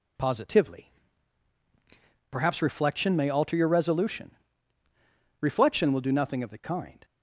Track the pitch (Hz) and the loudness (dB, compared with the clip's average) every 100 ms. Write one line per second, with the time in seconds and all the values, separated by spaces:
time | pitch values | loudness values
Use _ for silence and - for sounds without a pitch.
0 | _ - 131 113 104 - 170 87 - _ | _ -4 -2 -2 2 2 2 -10 -20 _
1 | _ _ _ _ _ _ _ _ _ - | _ _ _ _ _ _ _ _ _ -20
2 | _ _ _ 127 160 - 147 - 147 - | _ _ _ -2 -2 0 -2 2 -2 0
3 | 196 175 143 139 151 170 160 170 165 165 | 0 2 2 0 0 0 2 2 2 0
4 | 208 - - _ _ _ _ _ _ _ | -2 -4 -16 _ _ _ _ _ _ _
5 | _ _ _ _ 147 - 285 - 151 135 | _ _ _ _ -2 4 2 4 0 0
6 | 131 139 135 131 120 107 - 175 80 - | 0 0 -2 -4 -8 -12 -8 -8 -8 -20
7 | - _ | -20 _